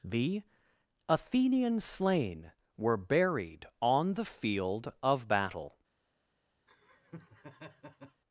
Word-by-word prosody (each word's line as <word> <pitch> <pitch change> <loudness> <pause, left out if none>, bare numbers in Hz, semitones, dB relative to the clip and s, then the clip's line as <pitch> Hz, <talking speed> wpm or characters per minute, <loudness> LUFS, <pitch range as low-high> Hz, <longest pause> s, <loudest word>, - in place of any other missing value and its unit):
The 125 - -1 0.7
Athenian 255 -2 +2
slain 140 - -1 0.2
were 115 +1 +1
buried 95 - 0
on 140 +11 +3
the 230 - -3
field 105 - -3
of 130 -3 +2
battle. 100 -7 -1
120 Hz, 70 wpm, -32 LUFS, -, 0.7 s, on